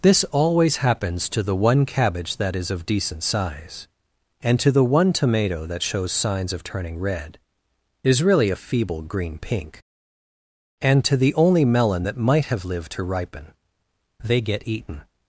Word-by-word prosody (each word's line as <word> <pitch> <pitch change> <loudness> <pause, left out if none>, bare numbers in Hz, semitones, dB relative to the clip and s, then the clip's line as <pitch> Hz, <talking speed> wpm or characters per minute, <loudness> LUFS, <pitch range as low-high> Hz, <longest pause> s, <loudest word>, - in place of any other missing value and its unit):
This 190 0 +7
always 165 +3 +2
happens 105 -9 -1
to 110 - -2
the 100 -1 -2
one 120 +8 +4
cabbage 105 -10 -2
that 95 -3 -3
is 90 0 -4
of 90 -3 -7
decent 100 -6 -2
size, 85 -5 -4 0.5
and 120 +1 +2
to 140 - +4
the 135 0 +5
one 155 +9 +4
tomato 105 - 0
that 85 +1 -5
shows 95 -3 -2
signs 95 -4 -1
of 90 - -8
turning 85 -3 -8
red 85 -5 -6 0.7
is 130 +2 +4
really 185 - +4
a 95 - -1
feeble 90 -11 -4
green 85 -1 -6
pink), - - -7 1.0
and 135 -1 +4
to 140 - +4
the 135 +2 +2
only 165 -1 +5
melon 115 -7 +2
that 100 +5 -4
might 135 +5 +2
have 120 -8 -4
lived 90 -3 -7
to 95 - -6
ripen. 90 -4 -7 0.7
They 120 +2 +2
get 105 -2 -4
eaten. 110 -9 -7
105 Hz, 170 wpm, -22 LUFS, 90-130 Hz, 1.0 s, This